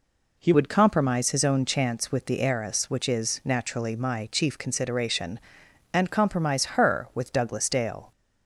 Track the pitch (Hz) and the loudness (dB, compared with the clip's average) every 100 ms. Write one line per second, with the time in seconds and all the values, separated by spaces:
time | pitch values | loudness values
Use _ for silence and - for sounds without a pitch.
0 | _ _ _ _ - 151 139 - 214 165 | _ _ _ _ 4 4 4 4 6 6
1 | 135 123 - 139 143 135 127 - 127 117 | 2 0 0 0 2 2 0 0 0 -2
2 | - 127 - 123 131 120 107 - - 131 | -4 -4 -2 -2 0 -2 -4 -6 -4 -4
3 | - 120 113 - 139 123 - 123 117 113 | 0 -2 -2 -6 -2 -2 -2 -6 -4 -4
4 | 127 113 107 - 151 - 131 - 123 123 | -4 -4 -6 -2 -2 -2 -8 -4 -2 -2
5 | 117 - 85 110 - - - _ _ 180 | -2 -4 -6 -10 -16 -20 -20 _ _ 0
6 | 185 - 208 180 156 135 - - 196 80 | 0 2 0 0 0 0 -2 2 2 2
7 | - - 127 131 120 107 - 135 113 95 | -4 -8 -2 -2 -2 -4 -2 -2 -2 -6
8 | - _ _ _ | -16 _ _ _